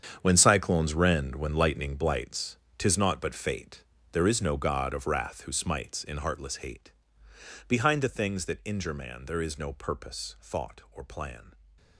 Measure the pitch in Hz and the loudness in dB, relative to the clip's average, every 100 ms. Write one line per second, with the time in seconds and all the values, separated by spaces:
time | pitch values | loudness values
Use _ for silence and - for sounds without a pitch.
0 | - - 92 90 120 101 - 87 80 78 | -16 0 6 8 8 6 4 2 2 4
1 | 90 82 67 64 76 76 82 - 71 69 | 4 4 0 -4 -2 2 2 2 -6 0
2 | 80 67 - - - - _ - 107 95 | 0 0 -4 -8 -10 -12 _ -2 0 2
3 | 98 80 78 - - 64 - - _ _ | 2 0 -4 -4 -4 -6 -10 -20 _ _
4 | _ 82 90 117 92 71 78 69 65 71 | _ 2 2 2 0 0 0 0 -2 -4
5 | 78 69 57 - - - 90 73 - - | -2 -2 -2 -10 -6 -4 -2 -4 -4 -10
6 | - 73 80 65 71 - 67 57 - _ | -8 -6 -4 -6 -8 -8 -10 -12 -20 _
7 | _ _ - - - - - 120 151 151 | _ _ -20 -20 -20 -20 -2 4 4 4
8 | 131 - 101 98 85 80 - 104 87 73 | 0 0 -2 -2 -4 -6 -4 -4 -4 -6
9 | 64 60 69 82 80 76 73 65 - 71 | -10 -12 -6 -4 -4 -4 -8 -6 -6 -6
10 | - - - - - 82 58 - - - | -8 -10 -12 -14 -8 -6 -6 -14 -20 -16
11 | 64 - 71 57 - - - _ _ | -14 -10 -10 -10 -20 -20 -20 _ _